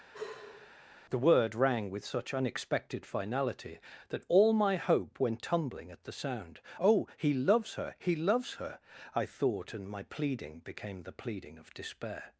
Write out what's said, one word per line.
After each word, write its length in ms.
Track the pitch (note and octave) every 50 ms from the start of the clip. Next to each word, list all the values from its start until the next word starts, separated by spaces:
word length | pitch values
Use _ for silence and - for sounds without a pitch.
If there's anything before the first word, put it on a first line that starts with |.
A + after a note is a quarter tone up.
| - - - G#4+ G#4+ - A4 - - - - - - - - - - - - - - -
The 80 | - B2
word 360 | B2 E3 D#3+ C3 A2+ A2 G2+
rang 340 | A2+ C3 C3+ B2+ A2+ G#2 F#2+
with 160 | F#2 G#2 -
such 300 | - - B2 - - -
unexpected 720 | C3 C3 A#2 - - - _ C#3+ B2 - _ - - -
finality 720 | - - A2 G2 G#2 A#2 C3+ C#3 B2 G#2+ - - E2 E2 - - - - - - _
that 160 | - - - -
all 240 | E3+ F#3+ G#3+ A3
my 240 | A3 G#3+ G#3 G3 G3
hope 420 | D#3+ - - E3+ A#2+ F2+ D#2+ _ -
went 220 | C3+ A#2 A2+ A2
tumbling 500 | - - F3 E3+ D#3 B2+ F#2+ D2+ D#2+ F2+
at 120 | F2 -
the 100 | _ -
sound. 480 | - - - C#3 B2+ A2+ F2+ E2+ D#2 - _ - - -
"Oh, 260 | E3+ G3+ A3+ F#3 A2+ - -
he 160 | - - D3
loves 440 | C#3+ B2+ C3 E3 G#3+ A#3 G#3+ - -
her, 180 | - F2 C#2+ - _
he 160 | - F3+ E3+
loves 380 | D3+ D#3+ F#3 A3 B3+ B3 - -
her!" 260 | - F2+ D#2+ - - _ - - - - - -
I 100 | B2 A2
thought 480 | - - - C#3 B2+ A2 F#2+ F2+ -
and 160 | - G#2 F#2+ G2
my 140 | G#2 G2+
pleading 600 | F#2+ _ - - D3+ C#3+ C3+ A#2 D#2+ D2+ D#2 E2
became 420 | - - - - - G#2 G2 F#2 E2
the 80 | F#2+
pleading 480 | F2+ - - B2+ G#2+ F#2+ - D2 D#2+ D#2+
of 120 | D#2+ - -
despair. 600 | - F2 - - _ - A2 G2 D2+ - - _